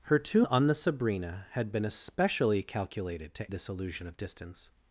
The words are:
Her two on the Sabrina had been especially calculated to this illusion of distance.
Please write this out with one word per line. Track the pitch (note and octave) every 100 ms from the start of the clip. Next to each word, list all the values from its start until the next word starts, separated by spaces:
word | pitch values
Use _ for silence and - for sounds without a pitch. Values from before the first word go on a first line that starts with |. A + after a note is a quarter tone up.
Her | - D3+
two | - G#3+
on | A#3 B2+ C#3+
the |
Sabrina | D3 - C#3 A#2 G2 F2 F#2 F#2+
had | - A2
been | A2
especially | G#2+ - - - G3 - A#2+ G2+
calculated | - A2 F#2+ - F2+ E2+ D#2
to | - A2
this | F#2 -
illusion | F#2 F#2+ E2+ F2
of | E2
distance. | F#2+ - F2 E2+ - _ _